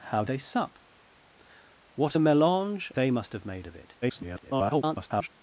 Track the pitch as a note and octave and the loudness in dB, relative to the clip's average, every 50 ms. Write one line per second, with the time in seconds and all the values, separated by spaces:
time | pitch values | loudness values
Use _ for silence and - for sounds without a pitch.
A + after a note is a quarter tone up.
0 | - - - G#2+ G#2+ G#2+ C3 C3+ - - - B3 F3+ - _ - - _ _ _ | -6 0 0 0 0 0 -4 -6 -6 -4 -4 -4 -4 -4 _ -20 -20 _ _ _
1 | _ _ _ _ _ _ _ _ - - - - - - - _ _ _ _ - | _ _ _ _ _ _ _ _ -20 -20 -20 -20 -20 -20 -20 _ _ _ _ -2
2 | C#3+ D3 - D#3+ D#3 D#3 D3 D3 D#3 E3+ F#3 F#3+ G3 G3+ G#3 F#3+ - - - - | 0 2 4 4 6 6 6 6 6 6 4 2 0 -4 -6 -6 -8 -6 -2 0
3 | C3 C3 B2 A#2 G#2+ - - G2+ F2+ G#2 F#2+ F#2 F2+ E2+ D#2+ - - - - _ | 0 2 0 0 -2 -6 -10 -10 -8 -8 -10 -10 -12 -14 -16 -18 -20 -20 -8 _
4 | A#2+ B2+ - - - F2 - F2 - - - F3+ F#2+ G2+ - D3+ C3 D#3 D#3 - | -4 -4 -4 -4 -10 -10 -10 -12 -8 -4 -2 0 0 2 0 0 0 0 -4 -4
5 | F2+ - - G#2 - - _ _ | -6 -2 -2 -2 -2 -4 _ _